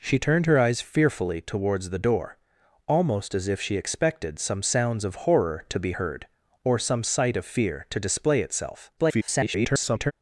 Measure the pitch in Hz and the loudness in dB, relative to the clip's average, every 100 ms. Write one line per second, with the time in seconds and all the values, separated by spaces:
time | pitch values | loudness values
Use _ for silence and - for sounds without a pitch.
0 | - 135 - 165 165 143 120 120 - 151 | 0 0 2 2 4 4 4 0 -2 2
1 | 156 - 90 82 - 104 98 98 92 92 | 2 2 -4 -4 -4 -2 0 -2 -2 -2
2 | 117 107 - - _ _ _ _ - 156 | 2 0 -2 -14 _ _ _ _ 0 2
3 | 170 104 - 98 95 98 - 98 - - | 2 0 -2 -4 -2 -2 -2 -2 -4 0
4 | 160 - 80 76 - 98 - 127 120 113 | 0 0 -8 -6 -4 -2 0 0 0 -2
5 | 98 - - 165 85 78 - 98 90 - | -4 -2 4 4 4 -4 -6 -4 -2 -2
6 | 87 67 - _ _ _ 127 120 - 120 | -4 -6 -14 _ _ _ 0 0 0 -2
7 | 113 - 123 101 - - 104 69 - 107 | -2 0 0 0 -2 0 0 -2 -6 -6
8 | 117 - 151 139 85 - 67 - - _ | -4 -2 2 2 0 -4 -6 -10 -20 _
9 | 160 117 - - 113 98 117 127 - 113 | 2 2 0 -2 0 0 0 0 0 -2
10 | - - | -2 -4